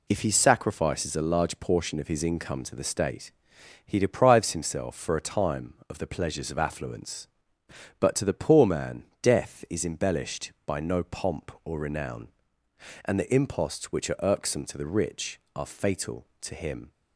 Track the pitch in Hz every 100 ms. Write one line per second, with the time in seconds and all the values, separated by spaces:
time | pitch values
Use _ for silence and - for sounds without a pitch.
0 | _ 101 110 - 135 117 110 - 78 69
1 | 73 78 78 85 85 - - 87 - 76
2 | 71 78 85 85 - 67 62 64 67 -
3 | 73 58 - _ _ - - - - 104
4 | 95 - 127 117 - 82 73 71 60 -
5 | - 78 - - 92 67 60 - - -
6 | 80 - 85 73 65 67 78 - 65 55
7 | - - - _ _ _ _ - - _
8 | - - 98 - - 156 107 78 64 60
9 | - _ 120 95 - - - 82 87 80
10 | 98 80 64 - - _ - 73 80 90
11 | 85 - 95 78 - - - 78 73 73
12 | 67 58 57 _ _ _ _ _ - -
13 | - 98 - 131 135 - 73 - - -
14 | - - 95 101 - 76 - 71 73 104
15 | 87 - - - _ - 71 - 101 92
16 | - 58 - _ - - 80 62 62 _
17 | _